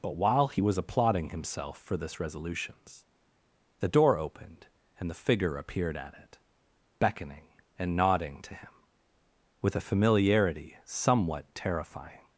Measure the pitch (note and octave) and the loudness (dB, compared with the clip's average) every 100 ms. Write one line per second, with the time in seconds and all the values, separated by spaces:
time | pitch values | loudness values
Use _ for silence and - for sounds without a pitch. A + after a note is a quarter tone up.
0 | G2 E2 G2+ C3 C#3 - G#2 F#2 - - | -6 0 2 4 2 2 2 0 -2 2
1 | A2+ F#2+ D#2 E2 D#2 - D2 - - F2 | 2 2 -4 -8 -8 -8 -8 -12 -6 -6
2 | D#2+ - D#2+ D2+ E2 E2 - - - - | -4 -6 -8 -6 -6 -6 -8 -12 -20 -20
3 | _ _ _ _ _ _ _ _ F#2 D3+ | _ _ _ _ _ _ _ _ 2 4
4 | D3+ F2 D#2 - F2 E2 - _ _ _ | 4 4 -2 -8 -20 -20 -20 _ _ _
5 | F2+ D#2+ - A2+ F2+ C#2+ - G2 E2+ D2+ | -6 -4 0 2 0 -2 -6 -4 -4 -4
6 | C#2+ - - - _ _ _ _ _ _ | -10 -16 -20 -20 _ _ _ _ _ _
7 | G#2+ - D2 C#2 - _ _ - F2+ F2 | -2 -2 -12 -14 -20 _ _ -6 -2 2
8 | F#2 F2+ D#2 C#2+ - - - _ _ _ | 4 2 -2 -10 -16 -16 -18 _ _ _
9 | _ _ _ _ _ _ G2+ G2 - G2+ | _ _ _ _ _ _ -2 -2 -2 2
10 | A2 G#2+ G2 G#2+ F#2+ D#2 D2+ - - - | 4 6 6 4 2 -2 -12 -18 -14 -2
11 | - B2 E2+ D2 - - G2 E2+ - - | 2 2 0 -4 -10 -8 -4 -4 -6 -14
12 | C#2+ - _ | -16 -20 _